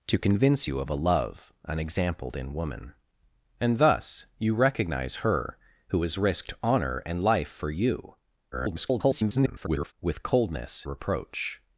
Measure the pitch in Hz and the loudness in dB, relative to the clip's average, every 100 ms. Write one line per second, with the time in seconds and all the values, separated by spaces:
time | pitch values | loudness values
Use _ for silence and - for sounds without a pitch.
0 | - 98 101 101 135 143 - 67 67 71 | 0 2 4 4 4 4 0 -2 -2 0
1 | 85 85 57 50 - _ - 80 80 - | 4 2 2 -8 -20 _ -6 -4 -2 0
2 | 90 82 64 67 65 73 80 55 - - | 0 -2 -6 -6 -6 -6 -6 -6 -12 -18
3 | _ _ _ _ _ _ 120 117 151 80 | _ _ _ _ _ _ 0 4 4 4
4 | - - - _ 110 110 131 131 90 67 | -2 -8 -10 _ 0 4 2 2 -2 -2
5 | 65 - 110 78 62 - _ _ _ 90 | -4 -2 0 0 -2 -12 _ _ _ 0
6 | 82 95 101 87 - - 117 127 69 64 | 0 0 0 0 -6 -4 0 0 0 -4
7 | - 87 101 107 73 - 78 78 120 90 | -4 0 2 2 0 -6 -6 0 0 -2
8 | - _ _ _ _ 64 101 80 - 123 | -8 _ _ _ _ -6 -4 -4 -2 2
9 | 139 131 110 135 135 - - 73 71 _ | 2 2 0 2 0 0 -2 -2 -2 _
10 | 85 - - 127 107 71 58 - 71 69 | -4 -4 0 2 2 -4 -4 -6 -6 -6
11 | - 90 - - - - _ | -4 -4 -4 -8 -8 -10 _